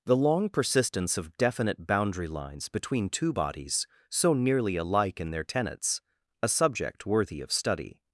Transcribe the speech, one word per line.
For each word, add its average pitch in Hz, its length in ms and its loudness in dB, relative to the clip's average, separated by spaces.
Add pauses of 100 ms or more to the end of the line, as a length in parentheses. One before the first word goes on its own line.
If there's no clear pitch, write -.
The 123 120 6
long 160 320 4
persistence 120 680 2
of 80 180 -10
definite 117 480 0
boundary 101 400 0
lines 73 440 -8
between 107 380 -2
two 165 260 -2
bodies 73 540 -2 (220)
so - 240 2
nearly 123 460 2
alike 95 420 0
in 82 100 -4
their 80 140 -4
tenets - 560 -4 (420)
a 113 60 0
subject 110 580 0
worthy 98 360 0
of 65 100 -8
study. 80 500 -4 (120)